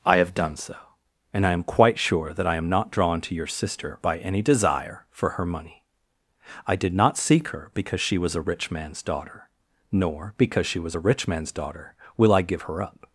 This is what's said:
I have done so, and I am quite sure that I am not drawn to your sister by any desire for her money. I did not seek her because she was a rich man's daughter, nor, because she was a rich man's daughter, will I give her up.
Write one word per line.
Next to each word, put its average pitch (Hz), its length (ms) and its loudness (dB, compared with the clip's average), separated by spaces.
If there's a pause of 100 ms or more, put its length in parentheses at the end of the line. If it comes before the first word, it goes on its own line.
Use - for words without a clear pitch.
I 92 120 6
have 90 160 2
done 80 220 -2
so, - 200 -14 (560)
and 98 140 0
I 92 60 4
am 87 120 -2
quite - 360 4
sure 78 340 -2
that 85 140 -2
I 85 80 0
am 80 140 -4
not 95 220 0
drawn 85 300 0
to - 140 -8
your 80 120 -6
sister - 540 -8
by 85 160 -2
any 95 240 -2
desire 90 720 0
for - 200 -2
her 90 140 -6
money. 82 380 -8 (840)
I 95 100 2
did 90 180 -2
not 107 240 4
seek 156 320 2
her - 240 -12
because 95 280 -4
she - 160 0
was 85 180 0
a 85 60 -2
rich 82 320 -4
man's 78 320 -10
daughter, - 460 -8 (420)
nor, 90 460 0
because 113 280 2
she - 140 -6
was 82 160 -6
a 85 60 -4
rich 95 280 2
man's 80 240 -4
daughter, - 440 -10 (200)
will 110 180 8
I 95 100 6
give 87 200 -4
her 82 200 -6
up. - 180 -8 (140)